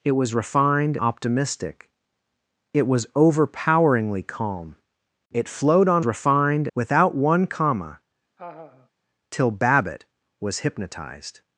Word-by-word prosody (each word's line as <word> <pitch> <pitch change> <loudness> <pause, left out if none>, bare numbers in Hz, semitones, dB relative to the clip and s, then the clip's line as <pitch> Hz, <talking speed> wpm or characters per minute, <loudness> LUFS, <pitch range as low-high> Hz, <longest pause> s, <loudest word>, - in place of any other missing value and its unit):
It 145 - +1
was 130 -3 -1
refined 145 +5 +1
optimistic; 120 +3 -4 0.8
it 145 -2 +1
was 125 -4 0
overpoweringly 150 - +2
calm; 90 -8 -9 0.5
it 120 0 -4
flowed 175 +7 +3
on 170 -2 +2
refined, 145 +5 +1
without 145 +9 +2
one 160 +7 +2
comma, 115 - -3 1.3
till 125 - 0
Babbitt 105 -3 0 0.3
was - - -5
hypnotized. - - -9
140 Hz, 100 wpm, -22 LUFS, 115-150 Hz, 1.3 s, flowed